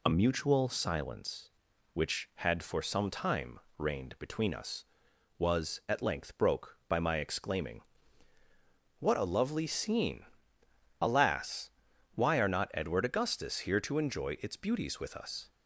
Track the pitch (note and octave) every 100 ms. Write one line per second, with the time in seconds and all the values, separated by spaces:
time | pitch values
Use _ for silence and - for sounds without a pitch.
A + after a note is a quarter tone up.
0 | E2 E2 A#2 C3 C#3 C3+ C3 - - E2
1 | C2 G#1+ - - - _ _ _ _ E2+
2 | D#2 - - - F2 E2+ - E2 - G2
3 | G2+ - F#3 A2 B1 B1+ _ - D2+ C#2
4 | C2 - - - G#2+ A#1 - - - _
5 | _ _ _ _ E2+ E2+ D#2 - - G#2
6 | A2 C#2+ - - G2 C#2 - - _ E2
7 | E2 D#2+ D2 - - F#2+ B1+ A#1 - _
8 | _ - - - - - _ _ _ _
9 | E3 A#3 F#2+ F#2+ C3 D3+ D#3+ - - A3+
10 | A2+ B1+ - - _ _ _ _ _ _
11 | E2 C3 B2+ C2+ - - - _ _ _
12 | _ - C3 D#3 G2+ F#2 G2 - D#2+ F2+
13 | B2 G3+ A#3 - - - - G2+ - D3
14 | D3 D#2+ C#2 D2+ - - G3 A#3 C#2+ -
15 | - - - - - _